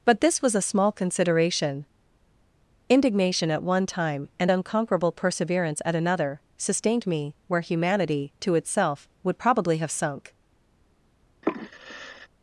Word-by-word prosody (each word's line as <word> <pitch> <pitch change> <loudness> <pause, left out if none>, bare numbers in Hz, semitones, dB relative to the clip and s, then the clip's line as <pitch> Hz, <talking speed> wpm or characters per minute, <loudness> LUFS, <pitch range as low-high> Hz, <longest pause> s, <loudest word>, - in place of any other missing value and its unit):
But 240 -3 +5
this 315 +1 +4
was 260 -5 +3
a 200 - +3
small 200 +1 +3
consideration. 170 -6 +1 1.0
Indignation 200 - +4
at 155 - -1
one 185 +1 +1
time, 155 -6 -4
and 180 +1 +3
unconquerable 185 -1 +1
perseverance 180 -2 -1
at 170 0 0
another, 160 -4 -1 0.2
sustained 220 +3 0
me, 150 -5 -3
where 175 -2 +1
humanity, 170 -4 -1
to 185 -5 0
itself, 160 -2 0
would 185 -1 -2
probably 215 -9 +2
have 160 -2 -4
sunk. 145 -5 -4
180 Hz, 120 wpm, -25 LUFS, 160-200 Hz, 1.0 s, But